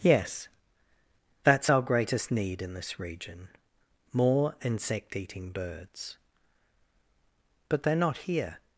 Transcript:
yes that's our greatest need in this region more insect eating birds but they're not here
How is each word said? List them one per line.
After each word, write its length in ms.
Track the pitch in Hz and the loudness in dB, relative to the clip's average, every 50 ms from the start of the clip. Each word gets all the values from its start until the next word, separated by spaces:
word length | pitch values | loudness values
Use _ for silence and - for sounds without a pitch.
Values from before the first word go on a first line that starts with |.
yes 460 | - 180 151 107 90 - - - - - _ _ _ _ _ _ _ _ _ _ _ _ _ _ _ _ _ _ _ | 8 6 6 6 4 -4 -10 -12 -12 -16 _ _ _ _ _ _ _ _ _ _ _ _ _ _ _ _ _ _ _
that's 260 | 139 139 135 - | 4 4 6 4
our 140 | - 143 131 | 4 4 4
greatest 500 | 123 131 127 120 113 - 131 113 - - | 4 2 2 0 2 0 -2 -4 -2 -2
need 300 | 127 110 101 95 92 92 | -2 -2 0 -2 -4 -6
in 120 | 92 90 92 | -8 -10 -10
this 280 | 92 - - - - | -10 -10 -10 -10 -8
region 480 | 92 85 85 85 - - 90 90 92 - - _ _ _ _ _ _ _ _ _ _ _ - | -10 -10 -10 -12 -12 -14 -14 -16 -18 -18 -20 _ _ _ _ _ _ _ _ _ _ _ 0
more 420 | 123 123 127 131 143 143 151 - _ - | 2 4 4 4 4 2 0 -4 _ -4
insect 540 | 123 113 107 - - 113 104 - _ - | -2 -2 -2 -2 -2 -4 -4 -4 _ -8
eating 340 | 101 95 - - 95 92 92 | -8 -8 -8 -10 -12 -10 -8
birds 640 | 92 95 92 90 80 80 90 - _ - - - - _ _ _ _ _ _ _ _ _ _ _ _ _ _ _ _ _ _ _ _ _ _ _ _ _ _ _ _ _ _ | -8 -6 -6 -6 -8 -10 -14 -16 _ -14 -14 -14 -16 _ _ _ _ _ _ _ _ _ _ _ _ _ _ _ _ _ _ _ _ _ _ _ _ _ _ _ _ _ _
but 160 | _ - 143 - | _ -2 0 2
they're 240 | 151 156 165 175 | 2 2 4 2
not 120 | 160 127 - | 0 0 -4
here 400 | - - 180 160 113 87 - - _ _ _ | -6 -2 -2 -2 -2 -4 -8 -16 _ _ _